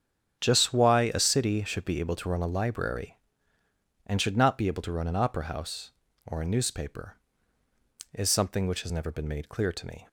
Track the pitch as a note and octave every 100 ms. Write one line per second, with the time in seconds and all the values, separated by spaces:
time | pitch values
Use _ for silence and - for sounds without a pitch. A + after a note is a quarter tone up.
0 | _ _ _ _ - B2 - B2 A#2+ A#2+
1 | A#2 - - C#3 A#2 G#2+ G2+ - F2+ E2+
2 | E2+ E2+ F#2 F2 F2 F2+ A#2 A2+ A1+ B1
3 | - _ _ _ _ _ _ _ _ _
4 | - G2 - G2+ C3 - G2 F2 E2+ E2+
5 | E2 F2+ B2 - D#2 - - - - _
6 | _ _ - D#2+ E2 A2+ B2+ - C#2+ -
7 | - - _ _ _ _ _ _ _ _
8 | - - G2 - G2 G2+ F#2 F2+ F2 E2+
9 | D#2+ D#2 D2+ D2 - - G2 - F2 -
10 | -